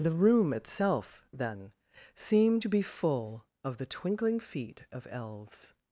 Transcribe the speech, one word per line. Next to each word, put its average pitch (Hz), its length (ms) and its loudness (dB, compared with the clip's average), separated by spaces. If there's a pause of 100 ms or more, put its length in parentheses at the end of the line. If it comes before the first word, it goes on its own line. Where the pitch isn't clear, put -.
The 156 80 2
room 185 420 6
itself, 139 800 -2
then, 107 420 -6 (420)
seemed 220 480 4
to 220 80 -4
be 202 120 4
full 113 640 -2 (220)
of 127 140 -4
the 135 60 -4
twinkling 226 540 -2
feet 123 540 -8
of - 180 -12
elves. 107 640 -12 (180)